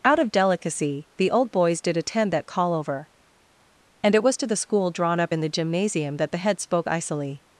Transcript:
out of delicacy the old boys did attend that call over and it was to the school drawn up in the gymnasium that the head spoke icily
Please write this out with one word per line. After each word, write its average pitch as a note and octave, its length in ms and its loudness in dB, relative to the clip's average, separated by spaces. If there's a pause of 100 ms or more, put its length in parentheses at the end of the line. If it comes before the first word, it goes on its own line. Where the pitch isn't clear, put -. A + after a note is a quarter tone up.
out C#4+ 140 6
of C4+ 140 0
delicacy E3 840 0
the F#3 120 2
old B3 220 2
boys E3+ 280 2
did E3+ 160 -2
attend G3 380 -2
that D3+ 140 -2
call F3 260 0
over D3+ 360 -4 (920)
and G#3 140 4
it G#3+ 80 4
was B3+ 140 4
to C4+ 100 -4
the A3 80 0
school F#3+ 340 0
drawn E3+ 300 0
up E3+ 160 0
in D#3+ 80 -2
the D#3 80 -2
gymnasium E3 720 -2
that D#3 120 0
the F3 60 -4
head F#3 240 -2
spoke E3+ 280 -2
icily D3 560 -4 (180)